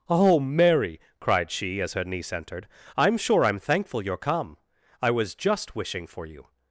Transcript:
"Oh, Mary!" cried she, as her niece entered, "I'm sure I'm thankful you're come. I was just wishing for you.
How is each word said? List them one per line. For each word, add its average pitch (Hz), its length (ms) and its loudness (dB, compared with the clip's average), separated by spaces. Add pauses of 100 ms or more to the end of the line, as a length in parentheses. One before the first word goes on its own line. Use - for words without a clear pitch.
"Oh, 180 300 6
Mary!" 139 600 2 (200)
cried 90 320 0
she, 95 280 -4
as 90 140 -4
her 92 100 -2
niece 90 300 -6
entered, 87 340 -10 (300)
"I'm 190 200 2
sure 190 280 2
I'm 101 140 0
thankful 143 440 -4
you're 95 140 -4
come. 139 400 -4 (420)
I 120 120 2
was 113 240 -2
just - 400 -4
wishing 92 320 -8
for 87 180 -12
you. 76 220 -18 (240)